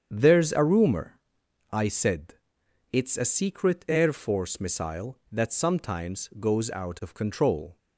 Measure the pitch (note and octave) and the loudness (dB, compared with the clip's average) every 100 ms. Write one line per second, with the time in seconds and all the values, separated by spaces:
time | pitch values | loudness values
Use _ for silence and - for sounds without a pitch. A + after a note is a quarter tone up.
0 | _ G#2+ C#3+ E3+ D#3 - D3+ G#3 G3+ F2+ | _ 4 6 6 4 2 4 4 4 2
1 | - _ _ _ _ _ _ G#2+ G#2+ - | -4 _ _ _ _ _ _ -2 -2 0
2 | A2 E2+ D2+ _ _ _ _ _ _ B2+ | -2 -2 -8 _ _ _ _ _ _ -4
3 | B2+ - B2 - G3 - F#3 F3+ - D#3+ | -2 -4 -4 -2 -4 0 0 0 -2 2
4 | D#3+ C#3+ - G2+ F2+ - F#2 - E2 E2 | 2 0 -2 -2 -2 -6 -6 -4 -6 -6
5 | A2+ - _ A2 A2+ - E3 F3+ - F2 | -10 -14 _ -4 -2 -2 0 -2 -4 -6
6 | E2+ G2 - G#2+ G#2+ A2 A2+ F#2+ F2+ F2 | -6 -8 -12 -4 0 0 -2 -6 -8 -8
7 | F#2+ - G#2+ - C#3 D#2+ D#2+ _ _ | -12 -6 -6 0 0 0 -6 _ _